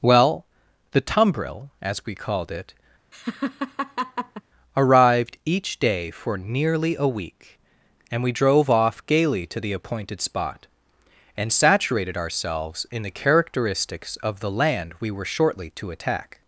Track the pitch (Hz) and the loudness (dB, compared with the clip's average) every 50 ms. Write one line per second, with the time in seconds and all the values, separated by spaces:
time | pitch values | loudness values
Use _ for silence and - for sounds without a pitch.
0 | - 120 123 123 123 151 165 165 _ _ _ _ _ _ _ _ _ _ - 139 | 6 8 8 8 6 6 2 -4 _ _ _ _ _ _ _ _ _ _ 0 0
1 | - - - 208 220 208 147 117 82 65 76 98 131 143 _ _ - 98 101 - | 0 2 2 4 4 4 2 0 -6 -8 -10 -12 -16 -18 _ _ -6 -6 -6 -6
2 | _ 113 98 - - - 107 92 85 78 82 85 95 - _ _ _ _ _ _ | _ -10 -10 -8 -6 -4 -4 -4 -4 -4 -8 -10 -10 -12 _ _ _ _ _ _
3 | _ _ - - - 247 - - 277 - - _ 277 262 _ - 277 269 _ - | _ _ -20 -12 -10 -10 -8 -6 -8 -8 -6 _ -12 -10 _ -10 -10 -8 _ -8
4 | 254 - _ - 247 _ _ - _ _ _ _ _ _ _ 143 135 127 131 127 | -8 -6 _ -10 -10 _ _ -20 _ _ _ _ _ _ _ 2 4 6 8 8
5 | 127 123 120 120 120 - - _ _ 156 175 196 196 - - _ 143 117 101 90 | 8 8 6 2 0 -4 -8 _ _ -2 -2 -2 -2 -6 -4 _ 0 0 0 0
6 | 85 82 - - - 123 104 95 95 104 120 135 151 160 165 160 160 165 165 - | -4 -8 -10 -8 -6 -6 -6 -4 -6 -4 -2 -2 0 0 0 0 -2 -2 -2 0
7 | 143 139 120 107 90 - _ _ - - - _ _ _ _ _ _ _ _ _ | -2 -2 -2 -4 -8 -8 _ _ -20 -20 -20 _ _ _ _ _ _ _ _ _
8 | _ _ 117 120 127 127 120 - 139 135 139 151 147 135 120 113 113 113 - - | _ _ -6 -2 -2 -2 0 2 2 4 6 4 4 4 4 4 4 2 0 -4
9 | _ - 151 160 165 156 120 95 85 - - 117 92 104 98 92 - - 120 110 | _ 0 2 2 2 2 0 -2 -4 -6 -8 -6 -4 -4 -6 -6 -6 -8 -8 -8
10 | 101 - 104 90 - - _ 95 82 71 - - - _ _ _ _ _ _ _ | -8 -10 -8 -8 -8 -6 _ -4 -6 -6 -8 -12 -20 _ _ _ _ _ _ _
11 | _ _ _ _ _ _ _ - 107 113 - - 151 151 190 202 - - 127 107 | _ _ _ _ _ _ _ -6 -4 -2 0 2 4 4 4 4 0 -2 -2 -2
12 | 92 90 85 90 85 82 - - - 87 82 80 80 80 82 - - _ 117 113 | -2 -2 -4 -6 -6 -6 -6 -6 -4 -4 -4 -4 -4 -6 -8 -10 -12 _ -8 -8
13 | 107 98 - - - 139 151 165 165 - - 135 117 104 95 - - - 92 85 | -8 -8 -10 -2 2 4 4 4 2 2 -2 -2 -2 0 -2 -4 -4 -6 -8 -12
14 | - - - - - 110 101 95 110 101 98 110 143 160 135 98 82 85 - - | -10 -14 -12 -6 -6 -6 -6 -4 -6 -4 -2 0 0 0 0 -2 -6 -8 -10 -8
15 | 117 110 101 98 92 - - - 160 156 - 98 87 78 _ - - 95 82 _ | -6 -6 -6 -6 -8 -8 0 2 2 2 0 -4 -12 -12 _ -10 -10 -10 -10 _
16 | - 131 113 85 - _ - _ _ | -4 -4 -4 -4 -6 _ -20 _ _